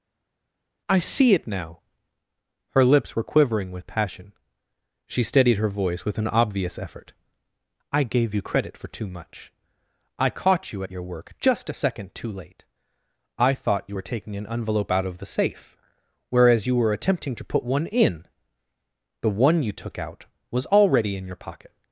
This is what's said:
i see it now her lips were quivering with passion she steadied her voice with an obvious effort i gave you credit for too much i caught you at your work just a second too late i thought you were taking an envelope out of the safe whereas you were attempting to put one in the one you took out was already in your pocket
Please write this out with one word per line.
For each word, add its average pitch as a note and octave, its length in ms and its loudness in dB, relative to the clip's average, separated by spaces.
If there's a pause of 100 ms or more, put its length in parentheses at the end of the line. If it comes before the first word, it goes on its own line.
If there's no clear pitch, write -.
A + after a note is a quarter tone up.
(880)
i F#3+ 100 4
see B3 340 4
it - 140 2
now F2 340 -6 (880)
her C3 140 4
lips C3 300 4
were A2+ 80 -2
quivering A2 480 2
with F2+ 160 -10
passion G2+ 460 -4 (760)
she - 160 -2
steadied B2 340 4
her G2+ 240 -2
voice F2+ 240 -2
with G#2+ 140 -2
an G#2+ 80 -2
obvious G2+ 500 0
effort - 360 -12 (800)
i D3 120 2
gave A#2 320 0
you G2+ 80 0
credit - 340 -4
for - 100 -10
too - 200 -8
much - 440 -14 (680)
i C3 100 2
caught - 440 -2
you F#2+ 100 -6
at F#2+ 100 -8
your F#2 120 -8
work F2+ 360 -10
just - 300 0
a D3 100 -8
second G#2+ 380 -4
too A2+ 180 -8
late F#2 320 -14 (760)
i C3 160 4
thought - 340 -2
you G2+ 80 -8
were G2 80 -6
taking G#2+ 340 -8
an G2+ 100 -6
envelope G#2+ 460 -2
out F#2 140 0
of F2+ 120 -6
the - 80 -10
safe - 500 -4 (540)
whereas A#2+ 380 4
you B2+ 80 2
were A2+ 160 2
attempting C#3+ 440 -2
to - 80 -14
put - 200 0
one C#3 240 -2
in C3 400 0 (960)
the A2+ 80 2
one C#3 340 2
you G#2+ 80 -2
took - 260 -10
out E2 280 -10 (260)
was C3 160 -4
already C3+ 480 4
in F#2+ 100 -6
your F#2 100 -8
pocket - 420 -16 (140)